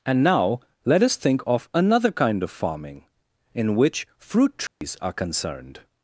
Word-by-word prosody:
And 130 0 +2
now 140 -9 +3 0.2
let - - +4
us 250 - +5
think 135 -2 +1
of 120 -1 -1
another 225 +8 +4
kind 110 - 0
of 90 - -4
farming, 75 -5 -7 0.5
in 110 -3 -1
which 135 +7 +2
fruit 270 +6 +1
trees - - -7
are - - -4
concerned. - - -5
130 Hz, 160 wpm, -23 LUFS, -, 0.5 s, us